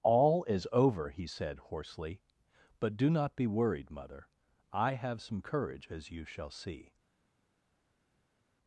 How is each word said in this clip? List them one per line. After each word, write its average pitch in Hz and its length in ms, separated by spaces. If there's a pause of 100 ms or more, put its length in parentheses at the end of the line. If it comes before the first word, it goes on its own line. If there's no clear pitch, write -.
"All 147 420
is 95 260
over!" 113 380
he 82 180
said, 73 320
hoarsely, 80 600 (580)
"but 107 180
do 131 120
not 151 260
be 127 120
worried, 101 440
mother; 71 380 (440)
I 117 220
have 120 280
some 101 200
courage, 76 480
as 80 220
you 82 120
shall 76 260
see." - 440 (1700)